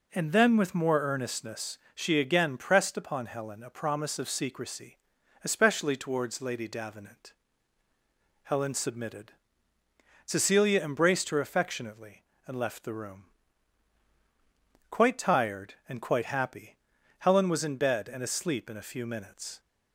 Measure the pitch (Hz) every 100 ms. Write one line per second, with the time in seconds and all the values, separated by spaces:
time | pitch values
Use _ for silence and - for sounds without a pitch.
0 | _ 190 156 196 240 220 185 180 160 151
1 | 143 139 120 - 113 110 - - _ -
2 | - 151 131 175 160 127 - 190 190 -
3 | - 139 113 120 110 104 120 - 156 147
4 | 151 - 131 - 135 - 120 - 120 _
5 | _ _ _ _ - - 214 - 151 131
6 | - 131 123 - 131 120 110 117 110 104
7 | 98 - - _ _ _ _ _ _ _
8 | _ _ _ _ - 139 139 131 - 117
9 | 113 104 107 _ _ _ _ _ _ _
10 | _ _ - 165 - 196 208 196 156 135
11 | 170 185 - 147 135 185 - - 113 110
12 | 107 98 _ _ - 127 113 - - 110
13 | 104 95 98 _ _ _ _ _ _ _
14 | _ _ _ _ _ _ _ _ _ -
15 | 240 254 - 151 110 98 101 - - 127
16 | - 131 110 135 127 - - _ _ _
17 | _ _ 185 190 185 156 151 131 139 117
18 | 101 131 123 - 180 127 - 107 - 131
19 | 117 113 95 - - - _ _ _